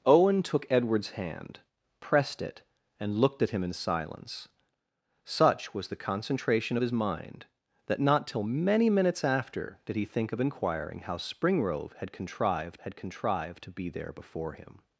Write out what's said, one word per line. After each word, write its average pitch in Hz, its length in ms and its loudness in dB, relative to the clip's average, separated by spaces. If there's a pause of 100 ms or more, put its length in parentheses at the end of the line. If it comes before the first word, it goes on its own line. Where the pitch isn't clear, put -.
Owen 185 360 8
took - 300 -2
Edward's 113 400 2
hand, 82 480 -10 (400)
pressed - 420 0
it, - 220 -10 (360)
and 104 200 -2
looked 135 220 2
at 117 100 2
him 95 120 -2
in 90 100 -4
silence. - 720 -6 (760)
Such - 500 4
was 98 160 -6
the - 60 -6
concentration 113 800 -2
of 120 60 2
his 120 120 0
mind, 107 540 -4 (400)
that - 120 -2
not 139 280 4
till 110 160 -4
many 185 460 2
minutes 190 360 2
after 110 600 -2
did 107 120 -4
he 104 80 0
think 110 260 -2
of 110 80 -4
inquiring 85 640 -2
how 87 160 -6
Springrove 113 760 -2
had - 180 -10
contrived 87 680 -4
had - 180 -12
contrived 90 680 -4
to - 80 -14
be 90 180 -6
there 80 240 -8
before - 400 -8
him. - 280 -18 (180)